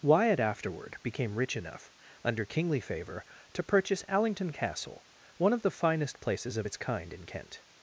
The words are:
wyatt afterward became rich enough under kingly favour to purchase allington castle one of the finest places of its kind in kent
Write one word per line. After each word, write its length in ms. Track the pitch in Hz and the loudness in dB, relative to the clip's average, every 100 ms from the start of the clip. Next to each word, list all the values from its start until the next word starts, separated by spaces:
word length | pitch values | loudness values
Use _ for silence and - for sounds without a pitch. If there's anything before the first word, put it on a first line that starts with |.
wyatt 380 | 143 160 226 160 | 8 6 6 4
afterward 580 | 110 104 98 80 - - | 2 0 -4 -6 -10 -6
became 320 | 123 - 117 | -6 -2 -2
rich 200 | 104 127 | 0 0
enough 360 | 117 82 - - - - - | -2 -6 -12 -18 -20 -20 -4
under 200 | 117 113 | -2 -2
kingly 360 | 104 156 170 139 | 0 0 2 0
favour 440 | - 82 87 87 - - - | 0 -6 -4 -10 -12 -20 -8
to 80 | - | -6
purchase 420 | - 202 - 190 - | 2 2 4 -2 0
allington 440 | 196 226 202 180 | 0 0 0 -4
castle 540 | 143 104 78 64 - - - - - | -2 -4 -4 -10 -14 -20 -20 -20 2
one 160 | 185 | 2
of 80 | 233 | 4
the 100 | 196 | 0
finest 480 | - 165 160 147 - | 2 2 2 -2 -2
places 380 | - 95 - 107 | -2 -2 -2 -2
of 100 | |
its 120 | 101 - | -4 -4
kind 360 | - 107 82 | -4 -4 -4
in 120 | 82 | -12
kent 380 | 87 - - - - - | -8 -10 -10 -18 -20 -20